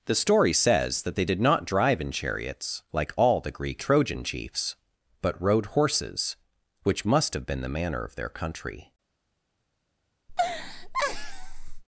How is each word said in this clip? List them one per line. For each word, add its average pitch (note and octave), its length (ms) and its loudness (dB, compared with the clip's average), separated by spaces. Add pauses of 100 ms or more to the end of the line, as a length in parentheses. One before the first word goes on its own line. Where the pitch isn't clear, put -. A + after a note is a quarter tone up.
The A#2 100 2
story G3+ 360 6
says D2 520 4
that E2+ 120 -4
they F#2+ 100 2
did F2+ 140 0
not C3+ 260 4
drive G2+ 360 2
in C#2 100 -4
chariots, A#1+ 720 -6 (100)
like D2+ 260 0
all A2+ 240 4
the D2+ 100 -6
Greek C#2 320 -6
Trojan D2 420 2
chiefs, - 540 -6 (460)
but F2 200 -2
rode G2+ 240 4
horses, - 680 -2 (480)
which G2 220 0
must C#3 280 2
have C2+ 120 -4
been C#2 160 -4
the B1+ 60 -4
manner D2 360 -2
of - 120 -12
their A1+ 140 -6
country. - 600 -8 (3000)